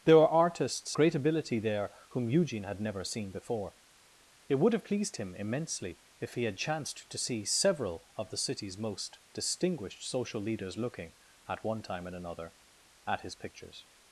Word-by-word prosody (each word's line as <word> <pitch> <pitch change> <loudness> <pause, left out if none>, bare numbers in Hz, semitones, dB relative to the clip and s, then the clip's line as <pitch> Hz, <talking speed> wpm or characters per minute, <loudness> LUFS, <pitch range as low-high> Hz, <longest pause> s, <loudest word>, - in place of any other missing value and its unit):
There 160 0 +12
were 155 0 +11
artists 165 -5 +3
great 155 +3 +7
ability 155 -5 +2
there 105 -3 -1 0.2
whom 125 -3 -2
Eugene 130 - +3
had 100 +1 -7
never 105 -3 -3
seen 100 +1 -4
before. 100 -1 -5 0.7
It 140 - +5
would 225 - +6
have 225 - +1
pleased 205 0 -1
him 95 -5 -7
immensely 105 - -4 0.2
if - - -7
he 120 - 0
had 105 -4 -2
chanced 155 +3 -3
to - - -7
see 115 -5 -1
several 100 - +3
of - - -6
the - - -9
city's 95 -3 -2
most 110 -3 -5
distinguished 175 -2 -1
social 120 -3 -2
leaders 100 -3 -4
looking, 110 -9 -6 0.4
at - - -5
one 110 0 -2
time 90 -3 -7
and 90 - -9
another, 85 -2 -10 0.5
at - - -1
his - - -9
pictures. - - -14
110 Hz, 175 wpm, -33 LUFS, 100-155 Hz, 0.7 s, There